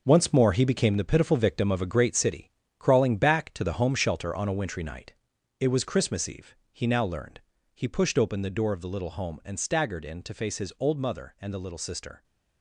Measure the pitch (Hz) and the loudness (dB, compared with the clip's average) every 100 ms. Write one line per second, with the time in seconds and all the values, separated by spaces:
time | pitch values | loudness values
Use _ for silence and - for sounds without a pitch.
0 | 127 165 - 139 113 90 131 123 113 101 | 8 6 6 6 6 6 2 2 2 2
1 | 95 160 160 143 107 - 101 92 92 117 | 2 2 2 2 2 2 0 0 2 2
2 | 120 - 107 78 - _ _ _ - 131 | 2 2 -2 -4 -16 _ _ _ 4 4
3 | 131 104 143 160 - - 87 80 123 135 | 4 2 2 2 -2 -6 -4 0 0 0
4 | - 85 85 - 101 95 95 - 78 62 | -2 -2 -4 -4 -4 -2 -4 -6 -8 -10
5 | - _ _ _ _ _ 131 127 - - | -16 _ _ _ _ _ 0 0 0 -2
6 | - - - - - _ _ - 117 120 | -2 -4 -6 -10 -20 _ _ -4 0 0
7 | 104 80 - - _ _ _ _ 123 - | 0 -4 -10 -20 _ _ _ _ -6 0
8 | 185 - 107 101 98 92 107 95 90 98 | 0 2 0 0 -4 -2 -2 -2 -6 -6
9 | 85 - 90 78 - 98 - 160 143 87 | -6 -6 -8 -8 -10 -10 -4 -2 -2 -6
10 | 76 85 - 107 107 - 98 - 135 151 | -8 -12 -12 -6 -6 -6 -8 -2 -2 -2
11 | 131 82 67 _ 101 98 92 82 - 87 | -4 -6 -12 _ -8 -8 -8 -10 -10 -10
12 | - - _ _ _ _ | -12 -20 _ _ _ _